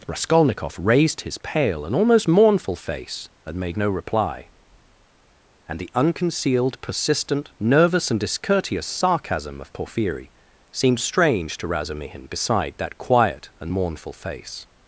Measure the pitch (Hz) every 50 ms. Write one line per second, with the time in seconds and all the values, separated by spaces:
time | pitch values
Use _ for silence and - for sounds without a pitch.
0 | - - 78 - - - 156 165 160 131 - - - 71 - - 82 104 120 139
1 | 160 151 - - - 80 - - - - - 156 143 107 82 76 73 82 110 156
2 | 214 240 233 220 - 165 165 196 220 220 208 185 - - 87 - - - 78 67
3 | 62 - - - - - _ _ _ 78 82 90 90 87 85 107 104 104 98 87
4 | - - - 110 101 82 65 62 - - _ _ _ _ - _ _ _ _ _
5 | _ _ _ _ _ _ _ _ _ _ _ _ _ - - 85 90 - - 127
6 | 135 165 165 - 180 170 - - - 139 127 123 123 131 - _ - - 107 -
7 | - - 151 - - - 143 143 143 - _ _ 104 113 131 151 170 175 175 175
8 | - - 113 104 104 98 - - - - - 190 - - - 87 78 - - -
9 | - 185 175 151 - - 95 80 73 73 71 69 69 - - - 85 - - 117
10 | 107 92 76 65 65 - _ _ _ _ _ _ _ _ - - - 131 123 117
11 | - - - - 175 156 123 92 82 78 - - - 82 85 78 78 76 76 76
12 | 73 69 - 71 65 - - - - - 117 98 82 71 - - 85 80 - _
13 | - - 127 120 113 95 69 69 - - _ _ 82 85 92 95 92 87 80 -
14 | - 73 71 - - 90 73 64 - - - - - _ _ _ _